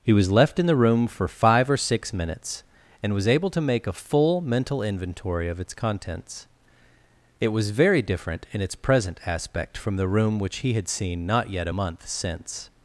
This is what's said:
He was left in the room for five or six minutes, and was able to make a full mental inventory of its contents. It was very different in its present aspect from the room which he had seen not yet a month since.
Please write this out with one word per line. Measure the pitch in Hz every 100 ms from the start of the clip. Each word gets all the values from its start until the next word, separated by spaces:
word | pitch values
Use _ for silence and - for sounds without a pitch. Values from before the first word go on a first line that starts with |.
He | -
was | 104 92
left | 104 147 -
in |
the | 175
room | 143 117 117 117
for | - 92
five | - 113 117 131
or | 143
six | - 113 -
minutes, | 98 82 80 - - _ _ _ _
and | 104
was | 101 98
able | 143 190
to | 165
make | 147 120 -
a |
full | - - 147 156 180
mental | 156 120 131 139
inventory | 107 95 90 90 92 85 85
of | 85
its | 90
contents. | - 113 101 - 82 - - - _ _ _ _ _ _ _ _ _
It | 117
was | 110 104
very | 104 180 180
different | 107 92 - 82 -
in | 104
its | 95
present | - - 131 95 80
aspect | - 82 - - 73 -
from | - 95
the | 92
room | 104 110 107
which | 98 -
he | 131
had | 113 90
seen | - 95 87
not | 87 117 101
yet | 95 85
a |
month | 90 92 82 -
since. | - 92 82 - - - _